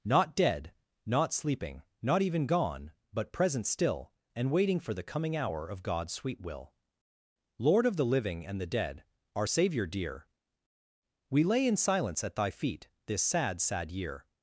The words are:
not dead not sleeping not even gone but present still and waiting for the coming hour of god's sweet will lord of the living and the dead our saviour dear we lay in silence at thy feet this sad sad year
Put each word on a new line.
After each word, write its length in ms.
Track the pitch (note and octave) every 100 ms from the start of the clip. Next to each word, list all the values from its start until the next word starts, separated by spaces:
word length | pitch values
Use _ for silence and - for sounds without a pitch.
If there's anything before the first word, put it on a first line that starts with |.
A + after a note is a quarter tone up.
not 320 | G#2 C#3+ F3
dead 380 | E3+ D#3+ D2+ D2 _ _ _
not 260 | - B2+ D#3+
sleeping 520 | - D3+ C3+ D#2 C2 - _
not 200 | A#2 F3+
even 260 | F#3+ E3 C3+
gone 440 | F3 G#2 C#2 D2+ _ _
but 180 | A2 G#2+
present 360 | - F3+ C3+ G2+
still 440 | - E3 D2 B1+ _ _
and 160 | A#2 C3
waiting 280 | E3 G3 F3+
for 140 | -
the 100 | F#2
coming 320 | - D3+ D#3+
hour 320 | D#3+ A#2 D#2+ E2
of 160 | F#2+
god's 300 | G2+ E2+ F2
sweet 280 | - C3 -
will 320 | E2+ C#2+ C2 _ _ _ _ _ _ _ _ -
lord 260 | B2 G3+
of 120 | A#3+ F3+
the 80 |
living 400 | A#2+ C3 G#2 E2+
and 140 | D#2+ G2
the 60 |
dead 380 | F2 A#2 D#2+ C#2+ _ _ _
our 100 | -
saviour 440 | G#2 E3 F#3+ C#3+ F2+
dear 400 | F#2+ E2 C2 _ _ _ _ _ _ _ _ _ _ _
we 140 | C3+
lay 240 | E3+ A#3+ C4
in 80 |
silence 480 | G#3 - F#3+ A2 E2
at 140 | A2 -
thy 140 | G2+
feet 380 | - C3+ D#2 - _ -
this 160 | G2+
sad 380 | - F3 B2 F2+
sad 300 | - F#2 E2
year 340 | F#2 E2+ C#2 _ _